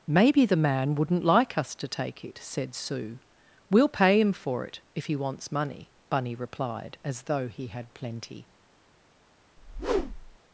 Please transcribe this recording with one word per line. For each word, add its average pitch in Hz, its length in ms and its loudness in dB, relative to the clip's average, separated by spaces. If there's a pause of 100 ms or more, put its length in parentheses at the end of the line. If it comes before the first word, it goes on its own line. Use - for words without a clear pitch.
"Maybe 240 380 6
the 190 100 4
man 143 400 2
wouldn't 156 280 2
like 190 340 4
us - 180 -4
to - 120 -8
take 127 380 -8
it," 113 160 -14
said 131 340 -8
Sue. 120 440 -8 (500)
"We'll 240 200 6
pay 196 300 4
him 208 140 4
for 123 320 -4
it, - 160 -16 (140)
if 156 100 -6
he 156 100 -2
wants 139 360 -6
money," 147 400 -6 (180)
Bunny 123 260 -2
replied, 120 680 -8
as 131 200 -6
though 139 240 -4
he 127 200 -10
had 120 260 -12
plenty. 117 540 -12 (2000)